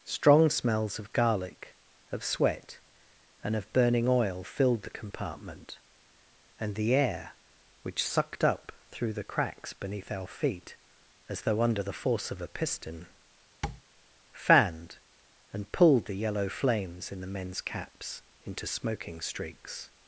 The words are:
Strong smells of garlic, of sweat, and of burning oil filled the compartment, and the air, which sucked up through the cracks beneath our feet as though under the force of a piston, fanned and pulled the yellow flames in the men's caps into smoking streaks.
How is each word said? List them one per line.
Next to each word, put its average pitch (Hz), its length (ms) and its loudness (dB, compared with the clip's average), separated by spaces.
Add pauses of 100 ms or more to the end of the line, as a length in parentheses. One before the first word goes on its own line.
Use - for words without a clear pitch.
Strong 151 440 8
smells 110 480 0
of 104 160 -10
garlic, 110 640 0 (360)
of 107 120 -6
sweat, - 560 0 (640)
and 110 120 0
of 107 160 -6
burning 120 360 4
oil 104 360 2
filled 123 380 2
the - 80 -10
compartment, 95 880 -8 (840)
and 107 140 -2
the 107 220 2
air, 104 380 0 (500)
which - 220 -4
sucked - 380 -2
up - 280 0 (180)
through 113 240 -2
the 104 100 -6
cracks - 500 -4
beneath 98 380 -8
our 95 140 -4
feet - 500 -4 (540)
as 98 140 -6
though 110 180 2
under 117 220 2
the 95 100 -4
force - 380 -2
of 90 100 -6
a 87 60 -6
piston, - 600 -6 (1200)
fanned 87 680 4 (540)
and 104 200 -6
pulled 147 340 8
the 98 100 -4
yellow 104 320 0
flames 95 600 -2
in 95 100 -6
the 92 60 -6
men's 92 360 -6
caps - 600 -10 (220)
into - 220 -8
smoking 104 560 -6
streaks. - 680 -10 (180)